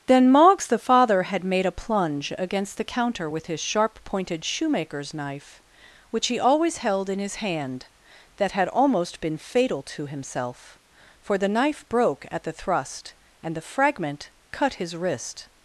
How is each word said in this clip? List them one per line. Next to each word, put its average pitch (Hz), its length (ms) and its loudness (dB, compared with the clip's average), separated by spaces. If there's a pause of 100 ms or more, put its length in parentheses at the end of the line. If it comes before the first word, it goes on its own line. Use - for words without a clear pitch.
Then 254 240 8
Moggs 330 340 8
the 220 140 0
father 240 440 4
had 175 200 -4
made 185 240 0
a 175 40 2
plunge 165 680 -2
against 196 380 -4
the 220 60 -4
counter 233 460 -4
with 160 180 -6
his 160 140 -6
sharp - 420 -2
pointed 180 440 -6
shoemaker's 160 680 -4
knife, 143 500 -10 (480)
which 226 180 -2
he 240 100 -2
always 311 400 2
held 196 320 -2
in 196 80 -2
his 202 180 -6
hand, 147 500 -6 (500)
that 196 160 0
had 190 160 0
almost 226 520 2
been 160 160 -2
fatal 220 460 -2
to - 240 -10
himself; 131 720 -8 (420)
for - 160 -2
the 190 120 0
knife 247 420 0
broke 226 400 0
at 165 140 -6
the 160 80 -6
thrust, - 640 -4 (280)
and 165 120 -6
the 160 60 -6
fragment 196 720 -2 (220)
cut 277 220 -2
his 170 220 -8
wrist. 165 540 -6 (140)